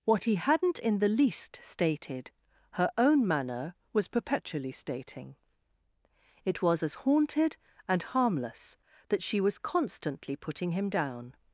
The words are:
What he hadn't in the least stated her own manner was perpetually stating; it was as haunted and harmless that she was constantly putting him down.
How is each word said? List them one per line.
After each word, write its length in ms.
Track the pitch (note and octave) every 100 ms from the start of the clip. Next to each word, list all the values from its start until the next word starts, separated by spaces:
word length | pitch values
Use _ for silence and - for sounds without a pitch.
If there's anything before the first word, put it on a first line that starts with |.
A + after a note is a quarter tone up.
What 200 | - A3
he 120 | A#3
hadn't 440 | G3 C4 D#4+ F4+ -
in 200 | A3+ G#3
the 80 | G#3
least 500 | A3 C#4 - - -
stated 680 | - - E3 D3 - C3 - _ _ _ _
her 160 | - C#3+ -
own 300 | C4 D4+ G#3
manner 480 | D3+ B2+ B2 D3+ - _
was 160 | G#3+ -
perpetually 640 | A#3+ - C#4 - D#3 C3
stating; 640 | - - C3 - C3+ C3 C#3 _ _ _ _ _ _ _ _ _ _ F#3+
it 160 | F3+
was 200 | F3 E3+
as 120 | D#3 - C4
haunted 520 | D4 D4+ D4+ D#4+ - _ _ -
and 140 | F#3
harmless 760 | - C4 B3 D#3+ A#2 - - - _ _ _
that 140 | G3+
she 160 | - G3+
was 180 | G3 -
constantly 800 | - F4+ D4+ - D#3 C#3 - C#3
putting 360 | - - F3
him 180 | F3 G3+
down. 460 | F#3 C#3+ B2 B2 - _